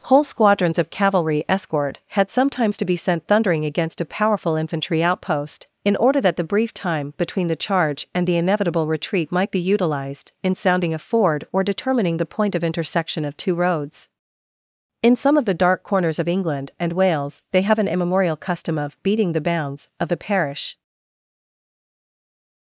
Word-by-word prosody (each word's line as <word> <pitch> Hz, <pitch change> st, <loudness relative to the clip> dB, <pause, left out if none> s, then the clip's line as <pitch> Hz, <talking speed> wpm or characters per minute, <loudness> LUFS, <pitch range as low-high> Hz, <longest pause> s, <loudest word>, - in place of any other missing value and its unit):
Whole 270 Hz, +3 st, +6 dB
squadrons 200 Hz, -, +3 dB
of 165 Hz, -1 st, 0 dB
cavalry 170 Hz, -7 st, +1 dB
escort 160 Hz, -7 st, -1 dB
had 195 Hz, -2 st, +1 dB
sometimes 250 Hz, -4 st, +1 dB
to -, -, -1 dB
be 180 Hz, 0 st, +1 dB
sent 170 Hz, -2 st, -1 dB
thundering 190 Hz, -8 st, +3 dB
against 165 Hz, +3 st, -2 dB
a 170 Hz, -, -2 dB
powerful 205 Hz, -4 st, 0 dB
infantry 160 Hz, +1 st, -1 dB
outpost 155 Hz, -4 st, -2 dB, 0.2 s
in 200 Hz, 0 st, +3 dB
order 270 Hz, +5 st, +3 dB
that 180 Hz, -2 st, +2 dB
the 175 Hz, -, 0 dB
brief 210 Hz, +7 st, 0 dB
time 150 Hz, -6 st, -4 dB
between 175 Hz, 0 st, -2 dB
the 165 Hz, -, -1 dB
charge 160 Hz, -5 st, 0 dB
and 180 Hz, 0 st, 0 dB
the 175 Hz, -1 st, +2 dB
inevitable 175 Hz, -3 st, +1 dB
retreat 160 Hz, +1 st, -2 dB
might 180 Hz, +3 st, 0 dB
be 190 Hz, -, 0 dB
utilized 155 Hz, -8 st, -2 dB
in 185 Hz, 0 st, 0 dB
sounding 180 Hz, -4 st, +1 dB
a -, -, -3 dB
ford 180 Hz, -5 st, +1 dB
or 190 Hz, +1 st, +1 dB
determining 200 Hz, -3 st, 0 dB
the 170 Hz, 0 st, -1 dB
point 205 Hz, +2 st, -2 dB
of 170 Hz, -, -2 dB
intersection 165 Hz, -1 st, -1 dB
of 145 Hz, +1 st, -7 dB
two 185 Hz, -, 0 dB
roads. 170 Hz, -4 st, -2 dB, 0.9 s
In 240 Hz, +1 st, +6 dB
some 280 Hz, +2 st, +4 dB
of 295 Hz, -, +4 dB
the 195 Hz, -4 st, +1 dB
dark 180 Hz, +1 st, +2 dB
corners 175 Hz, -6 st, 0 dB
of 170 Hz, 0 st, -1 dB
England 155 Hz, -7 st, -2 dB
and 170 Hz, -1 st, -2 dB
Wales 155 Hz, -6 st, 0 dB
they 185 Hz, -1 st, +4 dB
have 215 Hz, +2 st, +3 dB
an 210 Hz, -2 st, +1 dB
immemorial 175 Hz, -1 st, +1 dB
custom 170 Hz, -3 st, -3 dB
of 145 Hz, 0 st, -5 dB
"beating 200 Hz, -3 st, +1 dB
the 160 Hz, -, 0 dB
bounds" 150 Hz, -4 st, -3 dB
of 170 Hz, -, -1 dB
the 175 Hz, -, -1 dB
parish. 170 Hz, -9 st, -2 dB
175 Hz, 180 wpm, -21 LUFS, 160-195 Hz, 0.9 s, Whole